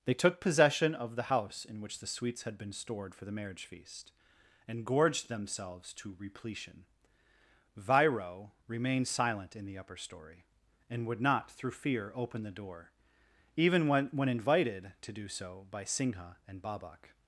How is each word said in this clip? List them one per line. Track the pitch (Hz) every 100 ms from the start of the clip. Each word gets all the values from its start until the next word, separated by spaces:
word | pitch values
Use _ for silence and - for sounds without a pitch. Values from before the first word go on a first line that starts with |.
They | -
took | 127 180 180
possession | 190 156 147 - 160
of | 147 120
the | 117 117
house | 131 98 - -
in | 107
which | 104 -
the | 104
sweets | - 120 120
had | 117 104
been | 104
stored | 101 - 107 95
for | -
the | 98
marriage | 104 101 90
feast, | - 87 87 - - _ _ _ _ _ -
and | 117
gorged | 110 135 160 - -
themselves | 113 101 - 92 90 -
to | - 104 92
repletion. | 98 - 117 101 - - 92 _ _ _ _ _ _ _ _
Viro | - 98 135 156 117 90 90 104 _ -
remained | 117 127 131 123
silent | - 120 107 92
in | 110
the | 98 95
upper | 92 92
story, | - 87 78 87 _ _ _ _ _
and | 117
would | 117 113
not | 139 123 -
through | - 127
fear | - 147 120 101
open | 123 117 113
the | 107
door | 95 98 85 85 _ _ _ _ _ _ -
even | 170 180 151
when | 139 139
when | 143 135
invited | 120 104 165 135 95 92 -
to | -
do | 104 101
so | - 92 95 98
by | 104
Singha | 95 - 131 98 87 - -
and | 98
Babak. | 107 101 87 - - _